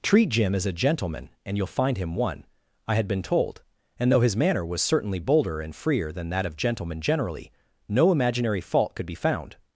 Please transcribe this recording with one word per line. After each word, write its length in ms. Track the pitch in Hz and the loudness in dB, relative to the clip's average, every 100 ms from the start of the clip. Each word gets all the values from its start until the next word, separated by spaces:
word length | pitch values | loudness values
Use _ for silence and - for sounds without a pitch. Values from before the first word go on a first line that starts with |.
"Treat 260 | - 220 202 | 6 4 6
Jim 260 | 113 98 | 2 2
as 100 | 98 | 2
a 60 | 95 | 0
gentleman 560 | 85 131 165 90 69 64 _ | 0 0 0 -2 -6 -10 _
and 120 | 98 101 | -6 -4
you'll 100 | 95 | -2
find 300 | - 131 113 | 0 0 0
him 180 | 85 | -4
one," 300 | 87 113 73 - _ _ _ - | -2 -2 -4 -14 _ _ _ -2
I 80 | |
had 120 | 110 101 | -2 0
been 140 | 98 | -4
told; 400 | - 170 104 - _ _ _ - | 0 0 0 -6 _ _ _ -2
and 120 | 123 | 2
though 100 | 127 | 4
his 140 | 120 | 4
manner 300 | 101 170 143 | 2 0 0
was 160 | 85 87 | -2 -4
certainly 380 | - 160 104 92 | 0 0 0 -4
bolder 420 | 87 156 104 80 | 2 2 2 -4
and 140 | 78 | -8
freer 360 | - 156 131 78 | -6 -2 0 -2
than 180 | 87 82 | -6 -4
that 160 | 92 95 | -2 -4
of 80 | 78 | -2
gentlemen 440 | 120 117 85 82 | -2 -2 -4 -4
generally, 500 | 80 156 101 71 - _ _ _ - | -2 -2 -2 -6 -12 _ _ _ -2
no 240 | 107 175 | 2 4
imaginary 500 | 160 123 120 117 101 | 4 2 0 0 -2
fault 340 | - 147 113 | 0 0 0
could 100 | - | -4
be 80 | 87 | -8
found. 420 | 87 160 104 71 - _ | -2 -2 -2 -8 -18 _